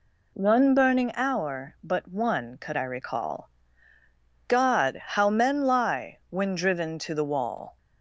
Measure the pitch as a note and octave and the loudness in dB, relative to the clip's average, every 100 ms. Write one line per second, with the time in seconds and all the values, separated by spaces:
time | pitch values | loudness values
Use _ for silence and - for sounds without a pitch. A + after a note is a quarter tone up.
0 | _ _ _ - G3 A#3 C4+ C4+ C4 B3+ | _ _ _ -2 2 4 6 6 4 2
1 | B3 - C4 B3 D3+ C3 C3+ _ D#3+ F3+ | -2 -2 -2 -2 -4 -6 -10 _ -4 -4
2 | - F#3+ A#3 D#3+ A#2+ B2+ - D3+ B2+ B2+ | -2 -4 0 -2 -4 -12 -6 -4 -4 -6
3 | - A#2 D#2+ C#2+ - _ _ _ _ _ | -6 -4 -4 -8 -12 _ _ _ _ _
4 | _ _ _ _ _ B3 C4 A3 C3+ E3+ | _ _ _ _ _ 2 4 4 2 -2
5 | - - G#3 G#3+ B3+ C#4+ C4+ B3+ A3 C3+ | -4 2 2 4 2 2 2 2 2 -2
6 | F#2+ - _ F3+ G3 F3+ F#3 F3 D#3+ D#3+ | -6 -16 _ -2 -2 0 0 0 -4 -6
7 | - D3+ D3 C#3+ A#2+ - - _ _ _ | -6 -4 -2 -2 -2 -6 -14 _ _ _